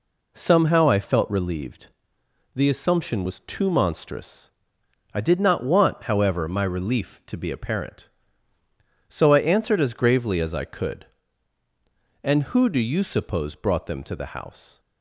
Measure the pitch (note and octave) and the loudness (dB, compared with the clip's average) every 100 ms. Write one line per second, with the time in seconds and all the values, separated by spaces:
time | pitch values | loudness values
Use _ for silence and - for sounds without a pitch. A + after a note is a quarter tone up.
0 | _ _ _ - - E3 D#3+ E3 D#3 G2+ | _ _ _ -10 2 4 6 4 4 2
1 | - A#2+ G2+ G2 F2+ E2 C2 - - _ | 2 0 0 -2 -2 -4 -6 -12 -20 _
2 | _ _ _ _ _ B2+ C#3 C3 - F3 | _ _ _ _ _ 0 0 2 0 0
3 | - G#2+ F#2 - - - F#3+ D#3+ F#2 D#2+ | 0 -2 -2 -6 -14 -2 0 2 2 -2
4 | - B1 - - - _ _ _ _ _ | -10 -12 -12 -18 -20 _ _ _ _ _
5 | _ G#2+ A2 F3+ G3+ F3 B2+ F#3 D#3+ - | _ -6 0 2 2 2 2 4 2 0
6 | - G2+ G2+ F2 D#2+ G2 G2 F2+ F#2 B2 | -2 2 2 0 -2 -2 -2 -2 -2 -4
7 | F2+ - - F2 E2 C2+ - G#2+ D#2 - | -4 -14 -12 -8 -6 -6 -6 -6 -6 -12
8 | - _ _ _ _ _ _ _ _ _ | -20 _ _ _ _ _ _ _ _ _
9 | _ - D3+ C#3+ C#3+ G3+ A3 G3+ C3+ - | _ 2 4 6 4 0 0 0 0 2
10 | A#2+ B2+ A#2+ F2+ D#2+ D#2+ C2+ - F2+ - | 2 2 0 0 0 -4 -8 -6 -6 -6
11 | - _ _ _ _ _ _ _ _ _ | -16 _ _ _ _ _ _ _ _ _
12 | _ _ C#3 D3 C#3 B3 B3+ C#3+ A2+ E3 | _ _ 0 0 2 0 2 0 0 -2
13 | G3+ A2 - F2 D2+ - G#2+ E2 - C#2+ | -2 -4 -2 -4 -4 -4 -2 -2 -2 -8
14 | C#2 D2 C#2+ - - - - - _ _ | -8 -10 -8 -10 -12 -16 -20 -20 _ _